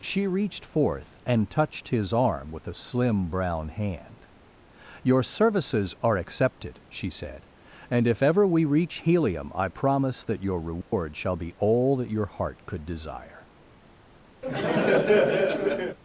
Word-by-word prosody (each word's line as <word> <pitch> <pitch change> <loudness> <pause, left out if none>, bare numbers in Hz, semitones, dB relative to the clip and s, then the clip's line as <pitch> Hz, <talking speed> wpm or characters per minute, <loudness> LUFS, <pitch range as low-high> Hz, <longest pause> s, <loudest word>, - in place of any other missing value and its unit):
She 195 +1 -1
reached 195 0 -2
forth 150 -2 -1
and 115 -5 +2
touched 155 -1 -2
his 110 -7 -1
arm 115 - +1
with 80 - -12
a - - -7
slim 120 -7 0
brown 85 -3 -3
hand. 90 0 -8 0.8
"Your 130 0 +5
services 130 - +1
are 115 -3 +3
accepted," 90 - -3
she - - -7
said; - - -9 0.4
"and 120 -1 +2
if 120 +2 +2
ever 195 +9 +6
we 165 -3 +4
reach 155 +3 +1
Helium 165 -2 +1
I - - -1
promise 135 -3 0
that 110 -5 -4
your 95 -3 -2
reward 80 -2 -5
shall 90 -1 -2
be 85 0 -8
all 125 +6 +3
that 120 -3 -4
your 110 -1 -2
heart - - -7
could 75 - -9
desire." 80 -4 -11
115 Hz, 140 wpm, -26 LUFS, 90-145 Hz, 0.8 s, ever